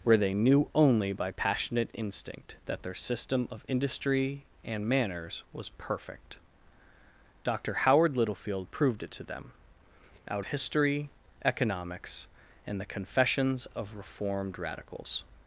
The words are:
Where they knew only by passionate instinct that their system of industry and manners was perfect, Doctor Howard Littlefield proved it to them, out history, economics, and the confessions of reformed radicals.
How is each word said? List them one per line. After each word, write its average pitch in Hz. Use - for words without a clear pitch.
Where 113
they 98
knew 123
only 120
by 95
passionate 113
instinct -
that -
their 92
system 123
of 110
industry 135
and 107
manners 98
was -
perfect, -
Doctor 110
Howard 147
Littlefield 104
proved 123
it 87
to -
them, -
out 101
history, 143
economics, 92
and 101
the 98
confessions 131
of 104
reformed 98
radicals. -